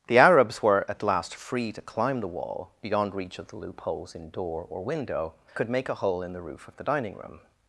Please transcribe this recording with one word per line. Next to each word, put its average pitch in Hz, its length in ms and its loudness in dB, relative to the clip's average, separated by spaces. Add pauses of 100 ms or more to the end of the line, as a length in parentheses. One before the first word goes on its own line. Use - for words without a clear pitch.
The 117 100 6
Arabs 135 440 8
were 101 280 6
at - 140 -6
last 95 320 0
free 120 360 -6
to - 100 -10
climb 123 380 -2
the 104 80 -4
wall, 85 440 -8 (100)
beyond 104 340 0
reach 92 240 -8
of 87 80 -14
the - 80 -18
loopholes 87 600 -8
in 82 140 -12
door 82 400 -6
or 92 140 -8
window, 92 500 -4 (220)
could 113 140 -2
make 127 200 -2
a 127 60 -4
hole 92 280 0
in 90 100 -8
the 90 80 -10
roof 76 280 -12
of - 80 -20
the - 60 -16
dining 131 340 -2
room. - 240 -16 (280)